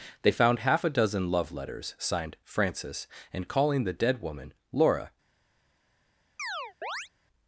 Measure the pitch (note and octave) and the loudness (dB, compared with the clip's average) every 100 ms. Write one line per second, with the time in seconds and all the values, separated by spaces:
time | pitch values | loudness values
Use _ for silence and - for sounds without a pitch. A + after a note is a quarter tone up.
0 | - - - - A#2+ A#2+ B2 D3+ E3 B2+ | -20 2 2 6 4 6 2 2 2 2
1 | A2 G2+ F2+ F2 D#2 C#2 C2+ A1+ - - | 2 2 2 0 0 -6 -8 -8 -10 -10
2 | - F2+ E2 - - - G2 - C#2+ C#2+ | -4 -4 -4 -10 -8 0 0 -2 -10 -10
3 | - - - F#2 F2+ C3+ D3 C#3+ G#2 F2 | -14 -18 -10 -8 -2 0 2 2 -2 0
4 | A#2 B2 E2+ D2 C2+ - _ B2+ D3+ D2+ | 0 0 -6 -8 -14 -18 _ 2 4 4
5 | G#1+ _ _ _ _ _ _ _ _ _ | -4 _ _ _ _ _ _ _ _ _
6 | _ _ _ - B5+ F5 A#4+ - G#5+ C6 | _ _ _ -12 -8 -8 -10 -10 -8 -8
7 | - _ _ _ | -10 _ _ _